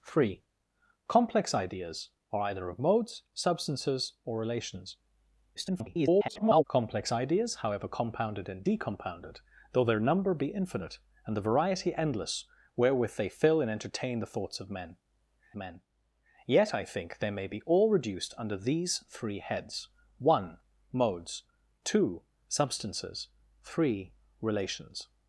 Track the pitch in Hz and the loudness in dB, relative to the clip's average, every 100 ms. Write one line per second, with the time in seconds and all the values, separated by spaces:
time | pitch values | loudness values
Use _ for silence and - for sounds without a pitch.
0 | - 165 113 90 _ _ _ _ _ _ | -2 0 0 -2 _ _ _ _ _ _
1 | - 233 233 220 - 117 92 95 85 78 | 4 4 6 2 2 -2 -2 -6 -8 -8
2 | - _ _ 104 101 95 90 90 147 220 | -12 _ _ -2 0 -2 -6 0 4 4
3 | 220 - _ - 180 170 - 139 - 131 | 2 -8 _ -2 0 0 -2 -2 -2 -2
4 | - _ - 113 113 120 - 92 95 - | -4 _ -6 -4 -2 -4 -6 -10 -14 -18
5 | _ _ _ _ _ - - 185 101 175 | _ _ _ _ _ -10 -4 -4 -4 0
6 | 147 185 - - 220 180 151 131 113 107 | 4 4 4 0 6 6 6 0 0 -4
7 | - 117 131 180 233 - 110 101 104 - | 0 -2 2 0 0 -4 -4 -4 -4 -4
8 | 117 110 113 101 92 95 95 220 - 101 | -4 -2 -4 -4 -8 -4 0 0 -2 -6
9 | 95 85 - - _ - - 127 117 110 | -8 -10 -14 -18 _ -20 0 2 4 4
10 | 117 185 190 156 139 202 185 - 82 - | 4 4 2 0 -2 -2 -4 -4 -8 -12
11 | _ _ - 104 104 123 180 190 175 160 | _ _ -4 0 4 4 4 0 -2 0
12 | 156 110 80 - - _ _ - 123 135 | 0 0 -4 -6 -10 _ _ 2 4 4
13 | 113 - 98 - 156 160 120 107 107 - | 0 0 -4 4 4 6 2 -2 -6 -6
14 | 131 120 110 113 95 - 98 95 87 87 | -4 -2 -4 -6 -6 -8 -10 -10 -10 -16
15 | _ _ _ _ _ 104 92 87 _ _ | _ _ _ _ _ -10 -10 -12 _ _
16 | _ _ _ _ - 147 214 107 - 104 | _ _ _ _ 2 4 4 -2 -4 -6
17 | 85 - 104 101 95 104 - 175 220 196 | -8 -6 -4 -4 -6 -8 2 4 6 4
18 | 117 92 - - 110 101 110 160 175 - | 2 -6 -8 -8 -6 -2 0 0 -2 -4
19 | _ - 110 98 - - - - - _ | _ -8 -6 -6 -4 -6 -6 -12 -14 _
20 | _ _ 131 147 90 82 _ _ _ 127 | _ _ 4 4 2 -14 _ _ _ 0
21 | 117 87 85 - _ _ _ _ - 214 | 2 0 -8 -14 _ _ _ _ 0 2
22 | 147 87 _ _ _ - 139 - 104 90 | 2 -2 _ _ _ 0 0 -2 -6 -8
23 | 90 - - _ _ _ - - 156 101 | -8 -10 -14 _ _ _ -6 0 2 2
24 | 92 _ _ _ 110 104 95 - - - | -6 _ _ _ -2 0 -2 -6 -10 -14
25 | - _ | -14 _